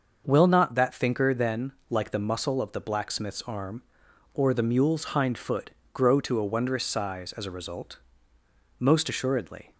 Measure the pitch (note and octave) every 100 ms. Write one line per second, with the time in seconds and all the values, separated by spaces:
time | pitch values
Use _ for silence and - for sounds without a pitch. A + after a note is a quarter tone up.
0 | _ _ - C#3+ F3+ F3+ E3+ A#2+ B2+ -
1 | B2 B2 C3+ B2 A#2 A2+ C3+ _ _ A2+
2 | G#2 G#2 G#2 A2+ - C3+ G#2+ G#2 G2 G#2
3 | G#2 - G#2 - - G#2+ F#2+ A#2 _ _
4 | _ _ _ - C3+ A#2+ A2+ B2 D3 D#3+
5 | - D3 C3 A#2 - G#2+ - _ _ -
6 | B2+ C#3 - A#2 G2+ A2+ B2+ B2+ - A2+
7 | G2+ F#2 F2+ - G2 F2+ F2+ F2+ - -
8 | _ _ _ _ _ _ _ _ B2 D#3
9 | - - C3 C3 F2+ F2 -